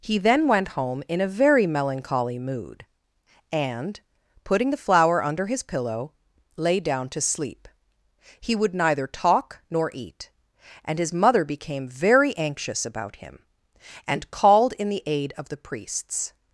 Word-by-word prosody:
He 215 Hz, -1 st, -1 dB
then 240 Hz, +10 st, +4 dB
went 200 Hz, -7 st, +3 dB
home 130 Hz, -1 st, -5 dB
in 170 Hz, +2 st, -2 dB
a 195 Hz, -, +1 dB
very 260 Hz, +3 st, +5 dB
melancholy 135 Hz, -5 st, -2 dB
mood; 125 Hz, -2 st, -9 dB, 0.7 s
and, 150 Hz, -, -4 dB, 0.4 s
putting 225 Hz, +7 st, +1 dB
the 290 Hz, -, -2 dB
flower 175 Hz, -7 st, +4 dB
under 155 Hz, +6 st, -3 dB
his 260 Hz, +4 st, -3 dB
pillow, 120 Hz, +3 st, -6 dB, 0.4 s
lay 170 Hz, +4 st, +1 dB
down 130 Hz, -6 st, -3 dB
to 155 Hz, -, -7 dB
sleep. -, -, -2 dB, 0.7 s
He 230 Hz, -2 st, -1 dB
would 215 Hz, -3 st, 0 dB
neither 155 Hz, -6 st, +1 dB
talk 180 Hz, -, +1 dB
nor 160 Hz, -1 st, -1 dB
eat; 125 Hz, -4 st, -13 dB, 0.5 s
and 155 Hz, +1 st, -4 dB
his 170 Hz, -1 st, -1 dB
mother 205 Hz, +2 st, +5 dB
became 145 Hz, -2 st, -8 dB
very 235 Hz, -, +4 dB
anxious 150 Hz, -3 st, -3 dB
about -, -, -9 dB
him, -, -, -19 dB, 0.6 s
and -, -, -3 dB
called 210 Hz, +5 st, +6 dB
in 205 Hz, 0 st, -4 dB
the 200 Hz, -2 st, -4 dB
aid 145 Hz, -2 st, -3 dB
of -, -, -12 dB
the 150 Hz, -, -7 dB
priests. 105 Hz, -, -5 dB
165 Hz, 150 wpm, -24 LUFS, 135-205 Hz, 0.7 s, called